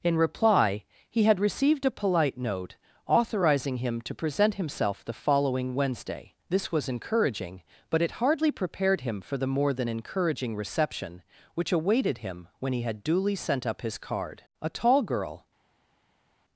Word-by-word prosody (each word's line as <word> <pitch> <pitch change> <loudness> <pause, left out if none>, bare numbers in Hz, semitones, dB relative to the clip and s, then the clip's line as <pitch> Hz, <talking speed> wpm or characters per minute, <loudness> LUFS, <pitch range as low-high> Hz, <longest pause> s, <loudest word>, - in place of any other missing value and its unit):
In 170 -1 +2
reply 160 - +4 0.2
he 225 - +2
had 215 -3 +6
received 275 +8 +2
a 265 - +4
polite 175 - +1
note, 100 -8 -5 0.3
authorizing 155 - +3
him 120 -1 -3
to - - -7
present 200 +7 +2
himself 145 - -2
the 115 - -5
following 130 -1 +1
Wednesday. 135 -3 -3 0.2
This 190 +2 0
was 155 -4 0
encouraging, 120 - -1 0.3
but 160 - +2
it 170 - -1
hardly 300 +5 +3
prepared 190 - 0
him 115 -6 -4
for 140 +8 -5
the 135 0 -1
more 140 +1 +2
than 125 -2 -2
encouraging 125 - -2
reception 105 - -3 0.3
which 170 +2 -1
awaited 175 - +2
him 90 -4 -9
when 135 0 -2
he 125 -1 -1
had 110 -3 -5
duly 190 +5 +1
sent 140 -9 -2
up 110 - -3
his 115 -2 -4
card. - - -6 0.2
A 160 - -2
tall 250 - +4
girl - - -4
145 Hz, 160 wpm, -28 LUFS, 120-190 Hz, 0.3 s, had